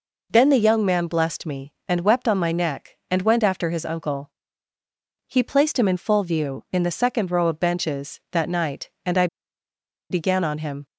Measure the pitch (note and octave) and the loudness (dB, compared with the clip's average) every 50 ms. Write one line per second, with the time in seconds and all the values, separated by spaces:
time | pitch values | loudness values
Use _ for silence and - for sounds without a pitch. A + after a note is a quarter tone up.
0 | _ _ _ _ _ _ F3 A3 C4 D4 C#4+ B3 G#3 G#3+ A3+ A3 G#3+ F#3+ F3+ F3 | _ _ _ _ _ _ 4 4 6 6 4 4 4 4 4 4 2 2 2 0
1 | E3+ D#3+ E3+ E3 D#3+ E3 - - - D#3+ C#3+ C3+ C3+ C#3+ _ _ _ - F3 F3 | 0 -2 0 0 0 -2 -4 -8 -8 -6 -6 -6 -10 -12 _ _ _ -4 -4 0
2 | E3+ G#3 A#3 B3 _ A#3 G3+ F#3+ F3 E3 E3 F3 F3 D#3+ C#3 B2 _ - _ _ | 2 2 2 2 _ -2 0 0 0 0 0 0 -2 -2 -4 -6 _ -20 _ _
3 | _ _ F#3 F#3 F#3 A3 A3+ A#3 A3 G3 F#3 - - E3 E3+ E3 - - E3 E3 | _ _ -4 0 2 2 2 2 2 0 0 -2 -4 -4 -4 -4 -4 -4 -8 -4
4 | - D#3 C#3 C#3 C#3+ _ _ _ _ _ _ _ _ _ _ _ _ _ _ _ | -4 -4 -4 -4 -8 _ _ _ _ _ _ _ _ _ _ _ _ _ _ _
5 | _ _ _ _ _ _ - B3+ A#3+ - - C#4 D4+ D4+ - - A3 F#3+ F3+ F3 | _ _ _ _ _ _ 0 0 0 2 2 2 2 2 2 2 2 2 0 -2
6 | - - G#3+ G#3 F#3+ E3 E3+ D#3+ D3+ C#3 C3+ B2+ _ _ - F3+ F3 F3 - - | 0 0 0 0 2 0 -2 -2 -2 -4 -6 -8 _ _ -2 0 0 0 0 0
7 | A#3+ B3 - A#3 G3 F3 F3+ F3 F3 E3+ D#3+ - F3+ F3 F3 F3 - D#3+ C#3+ C#3 | -2 0 0 -2 -2 0 0 0 0 0 0 0 -2 -2 -2 -2 -4 -4 -4 -6
8 | C#3+ - - - _ _ - E3+ D#3+ - F3+ F3 E3+ D3+ C3+ - - _ _ _ | -8 -10 -16 -20 _ _ -4 -2 -2 -2 -2 -2 -2 -4 -4 -8 -14 _ _ _
9 | _ F3+ F3 F#3 F3+ F3 _ _ _ _ _ _ _ _ _ _ _ _ _ _ | _ -2 0 2 0 0 _ _ _ _ _ _ _ _ _ _ _ _ _ _
10 | _ _ F#3 F3 D#3 F#3 F#3 F#3+ F#3+ D#3 D3+ D3+ D3+ D3+ C#3 C#3 C#3+ _ _ | _ _ -4 -2 0 0 0 2 0 -2 -2 -4 -4 -6 -6 -8 -10 _ _